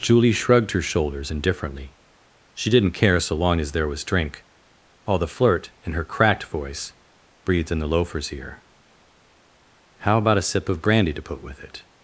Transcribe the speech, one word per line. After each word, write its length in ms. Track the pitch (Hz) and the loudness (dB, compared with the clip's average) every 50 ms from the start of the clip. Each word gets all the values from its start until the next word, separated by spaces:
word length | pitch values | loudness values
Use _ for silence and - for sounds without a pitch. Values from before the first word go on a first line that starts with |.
Julie 300 | - - 117 120 117 120 | 4 4 4 6 6 4
shrugged 400 | 107 - - - 123 120 113 - | 2 0 2 4 4 4 4 2
her 100 | - 92 | -2 -2
shoulders 500 | 80 - - 87 76 73 69 69 69 - | -2 0 0 0 0 0 -4 -8 -8 -6
indifferently; 640 | 80 76 73 92 87 - - 73 67 69 67 69 _ _ _ _ _ _ _ _ _ _ _ _ _ | -6 -2 0 -2 -2 -2 -6 -8 -8 -12 -14 -16 _ _ _ _ _ _ _ _ _ _ _ _ _
she 160 | - - 110 | -6 0 4
didn't 220 | 117 123 101 90 | 4 4 4 4
care 280 | - - 117 101 90 85 | 2 2 4 4 4 2
so 160 | - - 80 | 2 -2 -2
long 240 | 78 87 90 87 82 | 0 2 2 2 2
as 140 | 76 71 73 | 0 -2 -2
there 140 | 82 78 | -2 -2
was 180 | 76 71 73 - | -2 -4 -6 -4
drink, 400 | - 95 92 80 76 - - _ _ _ _ _ _ _ _ _ _ _ _ _ | -2 -2 -2 -2 -2 -8 -14 _ _ _ _ _ _ _ _ _ _ _ _ _
while 140 | - 98 | -2 0
the 100 | 87 85 | 0 0
Flirt, 440 | 82 - - 127 117 90 80 - - _ _ _ | -4 -2 2 2 2 2 2 -2 -10 _ _ _
in 80 | 85 | -6
her 140 | 76 82 82 | -6 -6 -6
cracked 380 | - - - 113 107 98 - - | -8 0 2 4 4 4 0 -4
voice, 480 | - - 78 71 69 71 - - - _ _ _ _ _ _ _ _ _ _ _ | -8 -8 -8 -8 -8 -10 -10 -12 -12 _ _ _ _ _ _ _ _ _ _ _
breathed 260 | - 90 87 80 - | 0 0 0 0 -2
in 80 | 82 80 | -2 -4
the 80 | 76 | -2
loafer's 440 | 73 80 85 85 - - 76 71 - | 0 0 0 0 -2 -4 -8 -8 -8
ear: 320 | 73 67 65 62 - - _ _ _ _ _ _ _ _ _ _ _ _ _ _ _ _ _ _ _ _ _ _ _ _ _ _ _ | -10 -12 -12 -14 -16 -20 _ _ _ _ _ _ _ _ _ _ _ _ _ _ _ _ _ _ _ _ _ _ _ _ _ _ _
"How 200 | _ - 101 107 | _ -2 0 0
about 200 | 113 107 110 107 | 2 2 2 2
a 40 | 98 | 2
sip 280 | 90 - - 98 - - | 0 0 -4 -2 -2 -2
of 120 | 95 82 | -6 -2
brandy 300 | - 104 107 113 98 80 71 | 2 2 4 4 2 2 -2
to 80 | - | -6
put 220 | - - - - - | -8 -10 -12 -12 -10
with 160 | 71 69 - | -16 -16 -16
it?" 240 | - - - - - _ _ _ | -18 -20 -20 -20 -20 _ _ _